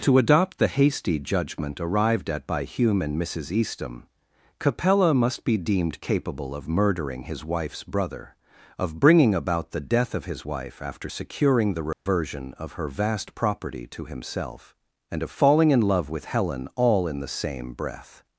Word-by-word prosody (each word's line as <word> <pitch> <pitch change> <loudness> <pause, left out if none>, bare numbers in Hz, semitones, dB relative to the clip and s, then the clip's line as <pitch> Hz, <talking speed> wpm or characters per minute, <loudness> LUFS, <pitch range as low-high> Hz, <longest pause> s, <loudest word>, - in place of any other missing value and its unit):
To 130 -2 +6
adopt 150 +9 +5
the - - +4
hasty 140 - +2
judgment 70 +1 -3
arrived 105 +7 +1
at 75 -4 -4
by - - -2
Hume 105 -6 +1
and 75 +1 -3
Missus 85 -3 -4
Eastham, 95 - -3 0.5
Capella 180 +5 +3
must 125 -1 +1
be 115 -3 +3
deemed 90 -4 -1
capable 70 0 -3
of 70 -2 -9
murdering 80 -8 0
his - - -8
wife's 80 -2 -4
brother, - - -5 0.4
of 80 -3 -3
bringing 145 - +8
about 85 -1 -2
the - - -4
death 120 +1 0
of - - -4
his - - -8
wife 70 -4 -7
after - - -8
securing 120 -8 +1
the 80 -2 -4
reversion 75 -4 -3
of - - -9
her 75 - -5
vast 105 +9 -3
property 105 - -3
to - - -10
himself, 65 - -8 0.4
and - - -3
of - - -5
falling 150 +3 +6
in 130 -4 +6
love 95 -7 +2
with 80 -1 -6
Helen 65 -1 -2
all 115 -8 +3
in 70 -3 -5
the 70 - -7
same 60 -3 -5
breath. - - -9
90 Hz, 170 wpm, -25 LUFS, 75-120 Hz, 0.5 s, bringing